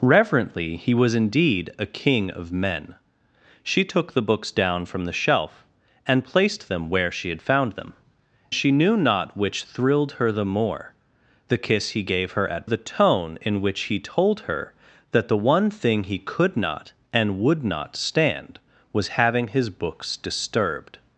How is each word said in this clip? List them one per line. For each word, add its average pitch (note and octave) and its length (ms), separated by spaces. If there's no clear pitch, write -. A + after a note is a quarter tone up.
Reverently B2 760
he A#2+ 180
was A#2+ 180
indeed A2 640
a G#2+ 80
king A2 460
of E2+ 200
men F#2 440
she - 220
took E3+ 280
the A#2+ 100
books G#2 260
down F2+ 380
from F#2 180
the F2 80
shelf, - 500
and C3 180
placed G3+ 420
them E2 220
where F2+ 220
she - 180
had D#2+ 140
found C3+ 300
them. - 200
She - 180
knew D#3+ 240
not A2 400
which G2 280
thrilled C#3 500
her A#2 180
the G#2 140
more G2 480
the B2 100
kiss - 320
he G#2+ 140
gave F#2 300
her G2 140
at E2+ 220
the A2 160
tone F#2 600
in G#2 180
which G2 220
he G2+ 80
told G3 480
her D2+ 240
that A2+ 160
the A2+ 80
one D3+ 340
thing A2 340
he F#2+ 140
could - 380
not E2 380
and G#2 280
would D3 220
not D#2+ 320
stand - 640
was G#2 260
having A#2 280
his B2 200
books - 480
disturbed. - 840